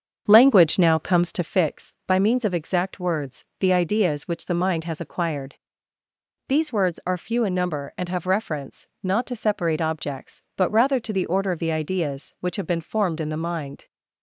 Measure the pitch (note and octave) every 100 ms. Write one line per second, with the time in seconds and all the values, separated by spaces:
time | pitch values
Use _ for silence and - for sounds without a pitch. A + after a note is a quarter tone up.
0 | _ _ - G#3+ C4+ G#3+ D#3+ - E3+ D#3+
1 | - F3 F3 - E3 F#3+ D#3+ - - _
2 | - F#3 G3+ B3 G#3 E3+ - F3+ F#3+ -
3 | F3+ D#3+ C3+ - _ _ F#3 F3+ E3+ G#3+
4 | F#3 D3 - E3+ - F3 F#3 E3 D#3+ D#3+
5 | D#3+ - E3+ D3 C3+ - _ _ _ _
6 | _ _ _ _ - C#4 D#4+ A3 F#3 E3+
7 | - F3+ - A#3 G#3+ F3+ F3+ D3+ C#3+ -
8 | E3+ F3+ F3+ G3 - D3+ C#3 - - _
9 | F#3 G3+ - A#3+ G#3+ G#3 E3+ D#3 D#3+ D#3+
10 | D3+ C3+ - - _ - F#3 G#3+ C4+ C4+
11 | - F#3+ - F#3+ G3 E3 D#3+ D#3+ D3+ F#3
12 | D3+ C#3 - _ F3+ - E3 E3+ - G#3+
13 | F#3+ D#3+ D3+ D#3 E3 E3+ C#3 - - _
14 | _ _